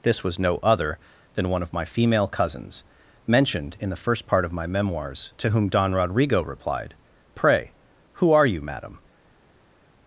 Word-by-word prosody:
This 115 -1 +3
was 90 -1 -3
no 90 -1 +1
other 110 +1 +2 0.4
than 90 - -1
one 90 -1 -1
of 85 -1 -8
my 85 -2 -3
female 115 -2 +2
cousins, - - -4 0.4
mentioned 115 - +2
in 100 - -4
the 95 - -5
first 115 +7 -2
part 95 - +2
of 85 - -8
my 85 -1 -5
memoirs, 85 -8 -4
to 115 - -1
whom 105 -3 +2
Don 95 -1 +2
Rodrigo 95 +9 +2
replied, - - -7 0.4
"Pray, - - +3 0.4
who 170 -3 +3
are 150 -1 +8
you, 90 - -1
madam?" 70 -2 -11
95 Hz, 165 wpm, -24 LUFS, 85-115 Hz, 0.4 s, are